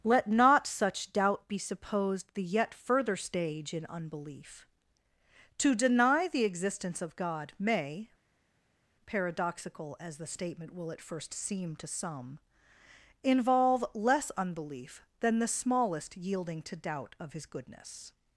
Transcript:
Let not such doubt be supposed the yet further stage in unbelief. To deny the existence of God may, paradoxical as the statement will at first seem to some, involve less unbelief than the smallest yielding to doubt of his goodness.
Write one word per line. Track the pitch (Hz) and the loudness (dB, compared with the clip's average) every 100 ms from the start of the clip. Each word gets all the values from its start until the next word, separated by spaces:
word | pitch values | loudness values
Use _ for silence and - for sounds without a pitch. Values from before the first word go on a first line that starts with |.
Let | 214 254 - | 6 4 4
not | 220 254 285 | 6 8 8
such | - - 196 - - | 4 0 0 0 -4
doubt | 208 196 202 _ | 2 4 2 _
be | 196 | -8
supposed | - 190 - 208 196 190 - | -6 -8 -2 0 0 -2 -6
the | - | -8
yet | 175 214 226 | -2 0 0
further | - - 262 220 | -4 0 2 2
stage | 185 - 180 165 151 151 | -4 -2 -2 -2 -4 -6
in | 165 | -8
unbelief. | 160 170 160 156 147 135 - - - _ _ _ _ _ _ - - - | -8 -8 -8 -10 -10 -14 -18 -20 -20 _ _ _ _ _ _ -20 -20 2
To | 294 | 2
deny | 220 254 247 247 294 370 | 4 4 6 6 4 2
the | 285 | 0
existence | 214 175 196 - 185 165 | 0 0 -4 -2 -6 -6
of | 170 | -8
God | - 175 156 147 - | -4 -4 -4 -8 -4
may, | 202 214 139 160 220 _ _ _ _ _ _ _ _ _ | 0 0 -2 -10 -14 _ _ _ _ _ _ _ _ _
paradoxical | - 214 180 170 175 - - - 151 - | -6 -2 -2 0 -2 -4 -14 -12 -12 -10
as | 170 147 | -12 -10
the | 156 | -12
statement | - 175 165 160 | -6 -6 -6 -12
will | 180 165 | -10 -8
at | - | -10
first | - 160 - | -10 -10 -10
seem | - - 196 175 151 | -10 -6 -6 -6 -8
to | 160 | -10
some, | - 180 143 123 147 _ _ _ _ - - - _ | -8 -8 -8 -12 -16 _ _ _ _ -20 -20 -20 _
involve | 262 262 240 254 254 254 233 | 2 4 6 6 6 4 0
less | 226 220 285 - | 0 2 2 0
unbelief | - 185 170 151 135 127 - _ _ | -4 -4 -4 -8 -10 -12 -18 _ _
than | 233 226 | 2 2
the | 226 | 0
smallest | - 254 254 233 156 - 190 | 0 2 2 2 -2 -6 -10
yielding | 180 190 175 160 | -4 -2 -2 -8
to | - | -8
doubt | 170 170 147 113 - | -8 -6 -6 -8 -12
of | 160 | -12
his | 160 | -10
goodness. | - 139 123 - - - - _ _ | -10 -10 -10 -18 -18 -16 -18 _ _